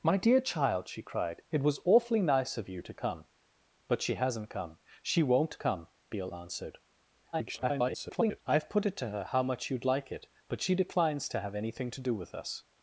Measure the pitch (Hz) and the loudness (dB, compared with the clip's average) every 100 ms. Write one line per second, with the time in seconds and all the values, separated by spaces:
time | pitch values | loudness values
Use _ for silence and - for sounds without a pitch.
0 | 156 185 220 262 254 160 135 92 - 110 | 2 4 6 6 4 0 2 2 -4 -12
1 | - 110 85 85 _ 151 143 143 - 226 | -6 -2 -2 -4 _ 0 2 2 4 4
2 | - 226 170 135 131 - 98 92 - - | 6 0 4 2 0 -6 -6 -8 -8 -6
3 | 117 87 - _ _ _ _ _ _ 123 | -4 -4 -12 _ _ _ _ _ _ -2
4 | - 98 131 117 107 101 85 80 _ - | 0 0 0 -2 -6 -6 -8 -10 _ -12
5 | - 170 143 127 160 - 135 92 82 _ | 0 2 6 4 4 0 -2 -2 -6 _
6 | _ 101 92 87 87 - 85 - _ _ | _ -4 -4 -6 -8 -8 -10 -12 _ _
7 | _ _ _ 165 120 - - 143 127 - | _ _ _ -6 -4 -4 -2 0 0 -2
8 | - - 220 - - 147 - 208 202 - | -6 0 0 -2 0 0 2 0 0 -2
9 | 113 104 90 131 131 127 - 123 131 139 | -4 -4 0 0 0 -2 -2 0 0 0
10 | - 80 - _ _ 117 - 180 180 - | -2 -10 -10 _ _ -4 0 0 2 2
11 | 160 147 - 113 98 104 110 - 123 131 | 2 0 -4 -4 -2 -4 -4 -4 -6 -4
12 | 127 107 87 87 - - _ _ | -2 -2 -4 -8 -8 -10 _ _